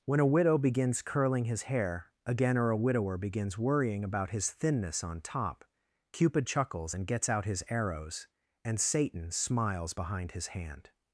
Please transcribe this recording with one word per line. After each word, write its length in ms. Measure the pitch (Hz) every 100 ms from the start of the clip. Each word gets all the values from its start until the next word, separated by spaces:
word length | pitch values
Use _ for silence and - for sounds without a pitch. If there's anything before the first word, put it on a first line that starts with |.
When 140 | - 143
a 60 |
widow 320 | 139 156 170 156
begins 440 | 139 123 127 117
curling 440 | - 147 135 127
his 180 | 117 110
hair, 480 | - 131 95 87 - _
again, 320 | - 120 127 123
or 120 | 117
a 80 | 107
widower 400 | 123 123 98 92
begins 400 | 101 104 101 98
worrying 460 | 120 147 123 101
about 280 | 101 101 95
his 200 | 107 -
thinness 520 | - 156 139 90 -
on 180 | 87 82
top, 440 | - 139 98 - - _ _ _ _
Cupid 360 | - 165 156 127
chuckles 500 | 147 131 87 80
and 120 | 92 92
gets 220 | 120 -
out 180 | 107 98
his 180 | 92 -
arrows 580 | 117 104 78 78 - - _ _ _
and 160 | 113 110
Satan 520 | - 156 147 87 82
smiles 600 | - - 120 110 92 85
behind 400 | - 85 98 87
his 160 | 90 -
hand. 440 | 95 82 69 - _ _